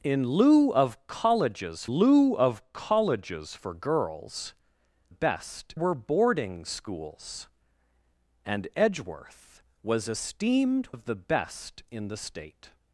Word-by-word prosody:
In 135 -3 0
lieu 275 - +6
of 135 -1 +1
colleges 175 - -1
lieu 260 - +6
of 130 0 0
colleges 100 - -2
for - - -10
girls, 85 - -4 0.5
best - - -5
were 180 +2 0
boarding 130 - 0
schools, 75 -1 -10 1.0
and 100 -1 -4
Edgeworth 195 - -3 0.2
was 115 +1 -2
esteemed 255 - 0
of 125 -4 -17
the 115 -2 -4
best 90 -2 -5
in 110 -3 -9
the 105 +1 -9
State. 75 -5 -13
130 Hz, 105 wpm, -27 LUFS, -, 1.0 s, lieu